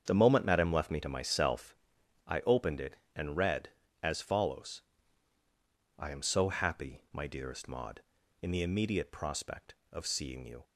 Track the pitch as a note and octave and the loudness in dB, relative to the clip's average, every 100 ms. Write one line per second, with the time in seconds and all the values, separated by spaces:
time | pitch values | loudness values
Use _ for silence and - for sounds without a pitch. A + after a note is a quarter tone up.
0 | - G2 A#2 C3+ F#2+ F2 E2+ D#2+ - D#2 | 2 6 8 8 4 4 4 2 0 -4
1 | C#2+ C2 B1+ - C#2+ B1 - - _ _ | -4 -6 -4 2 2 0 -8 -20 _ _
2 | _ _ - E2 - B2 F2 C#2 C2+ - | _ _ -6 -2 4 4 4 -4 -8 -12
3 | _ - D2 D2+ F#2+ C#2+ - _ _ _ | _ -6 -4 0 0 0 -6 _ _ _
4 | E2 D#2+ - G2+ F#2 C2+ - - _ _ | -4 -4 0 0 0 -2 -12 -16 _ _
5 | _ _ _ _ _ _ _ _ _ _ | _ _ _ _ _ _ _ _ _ _
6 | D2+ C#2+ - G2 F#2+ - F2+ - C#2 C2+ | -8 -4 0 2 2 2 -2 -2 -10 -12
7 | _ - D2 C2+ C2 B1+ - B1+ A1 - | _ -8 -6 -6 -8 -10 -10 -10 -10 -12
8 | _ _ _ _ F2 F2 E2+ G2 G#2+ F#2+ | _ _ _ _ -4 0 0 0 0 -2
9 | - - D2+ D2 - - - - _ E2 | -4 -6 -6 -6 -8 -12 -14 -20 _ -10
10 | - - C#2+ B1+ B1 A#1+ - | -6 -6 -6 -8 -12 -14 -18